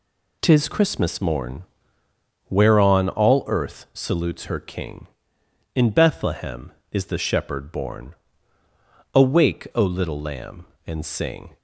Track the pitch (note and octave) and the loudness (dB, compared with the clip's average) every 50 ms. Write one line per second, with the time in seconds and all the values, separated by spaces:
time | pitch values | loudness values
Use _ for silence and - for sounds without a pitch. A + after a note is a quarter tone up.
0 | _ _ _ _ _ _ _ _ - - D#3+ D3+ D3 - - - G3+ - - - | _ _ _ _ _ _ _ _ 4 4 4 4 4 -2 -2 -2 -2 -2 0 -2
1 | F#2 E2+ - - G2 E2+ D#2 C#2+ C2 A#1+ C2 D#2 F#2 _ _ _ _ _ _ _ | -2 -2 -2 -4 -2 -2 -2 -2 -4 -6 -8 -10 -12 _ _ _ _ _ _ _
2 | _ _ _ _ _ _ _ _ _ _ F#2 F#2+ G#2+ A2 A2 G#2 G2+ G2 F#2+ F#2+ | _ _ _ _ _ _ _ _ _ _ 2 4 6 6 6 6 6 6 4 4
3 | F#2+ F#2 - - G#2+ A2 C3 C#3 - - A2+ E2+ D2 - - - - _ _ - | 2 0 0 2 4 4 4 2 0 -2 -2 -2 -2 -4 -10 -18 -20 _ _ -12
4 | - - G2 E2+ E2+ E2+ E2+ - - - E2+ D#2 - - - - C#2 A1+ G1+ G1+ | -6 -4 -2 -2 -2 -4 -4 -8 -8 -8 -8 -8 -8 -10 -12 -10 -10 -10 -12 -16
5 | - - _ _ _ _ _ _ _ _ _ _ _ _ _ C3 B2 A2+ G#2 E3 | -18 -20 _ _ _ _ _ _ _ _ _ _ _ _ _ 0 0 2 4 4
6 | E3 D#3+ - - - E2+ D2+ - - C#2+ B1 A#1+ B1+ F2 _ _ _ _ - G2+ | 4 4 2 0 -4 -4 -4 -4 -8 -8 -8 -10 -12 -16 _ _ _ _ -4 -4
7 | F#2 - F2+ E2 - - - E2+ - - C#2+ C#2 C#2 D2 - D#2 C2+ A#1+ G#1+ G#1 | -4 -2 -4 -4 -2 -2 -2 -2 -2 -2 -8 -8 -8 -6 -6 -6 -6 -6 -8 -10
8 | A#1+ C2 - _ _ _ _ _ _ _ _ _ _ _ _ _ _ _ _ _ | -12 -16 -18 _ _ _ _ _ _ _ _ _ _ _ _ _ _ _ _ _
9 | _ _ _ C#3 C3+ C3 C3+ E3+ D#3+ G#2 D#2+ - - - _ A#2+ G#2 F#2 F2+ F2+ | _ _ _ 4 4 6 6 4 4 4 2 -2 -12 -4 _ 2 2 2 2 0
10 | F2+ E2 D2+ D2 D2+ D2+ C#2+ B1 A1 G1+ G1+ F2 E2+ _ _ _ _ - E2 D#2+ | -2 -2 -2 -4 -4 -6 -6 -6 -10 -12 -14 -18 -20 _ _ _ _ -8 -6 -6
11 | D#2 - - - D#2+ C2 A1+ G1+ G1+ G1+ - _ | -6 -8 -6 -6 -6 -6 -6 -10 -14 -18 -20 _